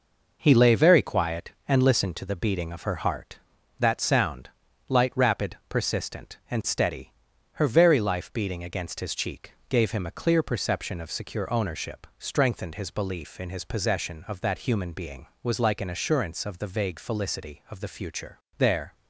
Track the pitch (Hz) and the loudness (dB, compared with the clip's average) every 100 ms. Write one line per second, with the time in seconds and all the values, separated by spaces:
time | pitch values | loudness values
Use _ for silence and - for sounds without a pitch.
0 | _ _ _ _ 156 120 123 110 160 170 | _ _ _ _ 6 8 8 8 8 6
1 | - 104 85 82 - _ - 135 131 120 | 6 0 0 -4 -8 _ 0 4 4 4
2 | 95 82 95 92 110 90 82 85 - 87 | 0 -4 -6 -2 0 -2 -4 -4 -4 -2
3 | 92 71 - - _ _ _ _ 117 117 | -2 -2 -10 -20 _ _ _ _ 0 2
4 | - 131 90 65 - _ _ _ _ 127 | 0 2 2 -4 -16 _ _ _ _ 2
5 | 127 131 120 101 101 - _ 123 - 101 | 2 2 2 2 -2 -6 _ -2 0 -4
6 | - 90 - - _ 117 - - 95 73 | -4 -12 -14 -20 _ -4 -2 0 0 -2
7 | - _ _ _ _ - 143 123 175 139 | -14 _ _ _ _ -2 4 6 6 6
8 | 104 90 - 117 101 87 87 95 85 - | 2 -2 -4 -4 -4 -4 -6 -6 -6 -6
9 | 90 - - 71 - _ _ 123 110 110 | -6 -6 -6 -8 -16 _ _ 0 2 -2
10 | 85 - - 165 - 117 - 98 - 87 | -4 -2 2 2 2 -4 -2 -4 -4 -8
11 | 82 - - 113 95 120 101 82 - - | -6 -10 -8 -6 -2 -2 -2 -4 -10 -12
12 | - _ - - 131 - 85 80 98 - | -18 _ -4 0 0 0 -8 -8 -6 -4
13 | 95 92 73 - 92 92 - 110 92 95 | -4 -4 -10 -10 -8 -8 -6 -4 -2 -2
14 | - 80 - 98 104 92 - 110 90 82 | -4 -10 -10 -4 -2 -2 -2 -2 -2 -6
15 | 80 67 67 _ 120 113 113 104 92 87 | -10 -12 -16 _ -4 0 0 0 -4 -6
16 | - 151 92 - 107 87 101 104 98 82 | -2 0 0 -6 -8 -6 -6 -2 -2 -4
17 | - 107 101 - 78 76 - 95 98 - | -6 -4 -2 -6 -10 -14 -16 -10 -10 -8
18 | 87 - 78 - _ _ 123 85 76 _ | -8 -8 -12 -18 _ _ 2 2 -4 _